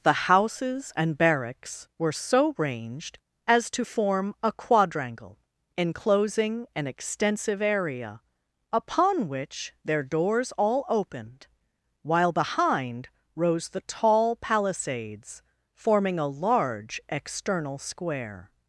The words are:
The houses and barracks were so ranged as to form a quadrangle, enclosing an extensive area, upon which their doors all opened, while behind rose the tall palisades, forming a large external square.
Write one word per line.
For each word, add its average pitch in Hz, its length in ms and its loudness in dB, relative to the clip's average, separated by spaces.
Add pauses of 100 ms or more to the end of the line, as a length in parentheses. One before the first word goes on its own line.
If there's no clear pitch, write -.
The 156 100 6
houses 226 800 2
and 160 220 0
barracks 139 720 0 (120)
were 160 120 2
so 277 460 2
ranged 127 640 -6 (260)
as 233 260 4
to 240 140 -4
form 196 580 0
a 220 100 0
quadrangle, 139 880 0 (380)
enclosing 214 960 0
an 147 140 -4
extensive 208 720 -2
area, 143 600 -2 (500)
upon 320 560 2
which - 460 -8 (100)
their 156 200 0
doors 190 540 0
all 226 300 2
opened, 135 600 -4 (540)
while 170 300 2
behind 151 760 0 (260)
rose 165 340 0
the 185 120 -8
tall 226 560 2
palisades, 131 1040 -4 (320)
forming 196 440 2
a 147 100 0
large 139 840 -2
external 151 680 -4
square. 117 720 -8 (160)